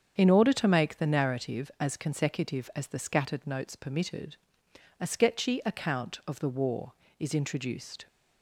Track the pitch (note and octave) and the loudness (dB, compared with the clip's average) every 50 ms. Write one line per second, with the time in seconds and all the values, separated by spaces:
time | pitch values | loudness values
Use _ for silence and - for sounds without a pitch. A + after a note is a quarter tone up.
0 | _ _ _ - F#3+ F#3 F#3 G3+ A3+ C4+ C4+ - - G3+ F3+ E3 D#3 D3 - _ | _ _ _ 6 8 8 8 8 8 6 4 4 4 4 6 4 4 2 0 _
1 | E3 D3+ D3+ D3 C#3 C3 B2+ A#2+ - - A#2 A2+ C#3 - - _ D3+ C#3 - - | 0 2 2 2 2 2 -2 -4 -6 -6 -6 -6 -8 -8 -6 _ -4 -4 -4 -4
2 | - D#3+ C#3 - D#3+ D3 - - - - D3 C3 A#2+ - - - C3+ - - C3 | -6 -6 -2 0 -2 0 0 -2 -4 -4 -4 -6 -6 -6 -8 -10 -8 -8 -8 -10
3 | - - - D3+ C3+ - D#3 C3 _ D3 C3+ C3 - - - _ - C3+ C3+ D#3 | -8 -2 -2 -2 0 0 -8 -8 _ -6 -6 -6 -6 -8 -14 _ -10 -6 -4 -4
4 | F3+ - - - - D3+ - _ _ _ _ _ _ _ _ - - _ _ _ | -4 -4 -6 -10 -12 -12 -16 _ _ _ _ _ _ _ _ -20 -20 _ _ _
5 | F3 - - - A#3 A3+ - - - B3+ B3 C4+ - A3 - - - E3+ C#3 B2+ | -6 -6 2 2 2 2 2 0 -4 -4 -4 -2 -4 -6 -6 -4 -4 -4 -2 -2
6 | A#2+ - - - _ - C3+ - - C#3 B2 C3 C3+ C3 A#2 - - - _ _ | -4 -8 -12 -12 _ -10 -8 -4 -4 -4 -2 -2 -2 -2 -2 -4 -8 -12 _ _
7 | _ _ _ _ D#3+ D3 - D3+ C#3+ - - C3+ B2 B2+ A#2 B2+ - - - - | _ _ _ _ -6 -2 -2 -2 -2 -2 -6 -6 -6 -6 -8 -8 -10 -16 -16 -18
8 | - _ _ _ _ _ _ _ | -18 _ _ _ _ _ _ _